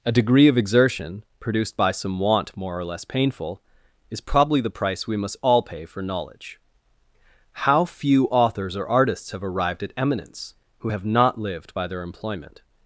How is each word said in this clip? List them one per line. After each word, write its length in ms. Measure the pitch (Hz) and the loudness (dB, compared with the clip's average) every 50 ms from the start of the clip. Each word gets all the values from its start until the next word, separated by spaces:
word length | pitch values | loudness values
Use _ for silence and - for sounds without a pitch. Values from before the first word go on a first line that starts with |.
| _ | _
A 80 | 120 | 2
degree 360 | 113 120 113 113 127 135 147 | 2 2 4 6 6 8 8
of 100 | 147 127 | 8 6
exertion, 640 | 120 107 98 113 123 131 131 - - 82 80 92 107 - _ _ _ | 4 0 4 4 4 4 4 2 -4 -10 -10 -10 -12 -14 _ _ _
produced 380 | - 120 107 110 110 - _ | -6 -2 -2 -2 -2 -2 _
by 140 | - 101 92 | 0 0 0
some 260 | 95 - - 95 95 | 0 -2 -6 -6 -4
want, 400 | 92 98 104 110 104 87 - - | -2 2 2 2 2 0 -4 -10
more 220 | 95 95 92 87 90 | -10 -8 -6 -6 -6
or 60 | 87 | -6
less 180 | 85 85 85 - | -8 -8 -10 -12
painful, 560 | - - 131 135 139 - - 87 78 98 - _ _ _ _ _ _ _ _ _ _ | -6 -2 0 0 0 -2 -4 -8 -8 -8 -12 _ _ _ _ _ _ _ _ _ _
is 120 | - - | -12 -12
probably 400 | _ - - 143 147 151 151 139 | _ 0 2 2 4 4 2 -2
the 80 | 110 113 | -2 -2
price 360 | - - 104 95 92 - - | -4 -2 -2 -2 -2 -4 -6
we 120 | - 110 104 | -4 -4 -4
must 180 | 101 101 - - | -4 -6 -8 -2
all 200 | - 127 123 120 | 2 4 4 4
pay 220 | 101 - 87 76 82 | 2 0 -12 -12 -12
for 180 | - - 98 | -12 -10 -8
knowledge. 560 | 95 95 95 90 76 65 64 _ - - - _ _ _ _ _ _ _ _ _ _ _ _ _ _ _ _ _ _ _ | -8 -6 -6 -6 -6 -8 -14 _ -18 -20 -20 _ _ _ _ _ _ _ _ _ _ _ _ _ _ _ _ _ _ _
How 320 | _ - - 139 143 156 175 | _ -2 2 2 4 4 2
few 420 | 170 - - - 143 139 135 131 - | 0 -6 -4 2 4 4 4 4 2
authors 480 | 123 123 120 113 - 104 95 92 87 | 4 2 2 2 0 -4 -8 -6 -6
or 120 | 101 95 - | -8 -4 0
artists 440 | 117 127 131 123 92 - - - | 2 2 2 2 0 -6 -8 -12
have 120 | - 92 98 | -10 -8 -6
arrived 380 | 95 90 92 90 87 90 - | -6 -2 -2 -2 -2 -2 -6
at 100 | - 92 - - | -8 -8 -4 -2
eminence 560 | 131 143 139 101 76 - - - - - _ _ _ _ _ _ | -2 0 -2 -2 -6 -12 -16 -16 -16 -16 _ _ _ _ _ _
who 100 | - 113 | -6 -6
have 160 | 107 98 95 | -6 -4 -4
not 320 | 107 110 120 123 127 - | 0 2 4 4 2 2
lived 380 | 110 107 101 90 80 - - | -2 -6 -6 -6 -8 -12 -8
by 140 | _ 95 90 | _ -6 -6
their 160 | 87 92 90 | -4 -6 -8
employment? 580 | 87 87 87 - - 107 104 87 71 71 - - _ _ _ _ _ | -8 -10 -12 -10 -8 -8 -8 -8 -10 -14 -20 -20 _ _ _ _ _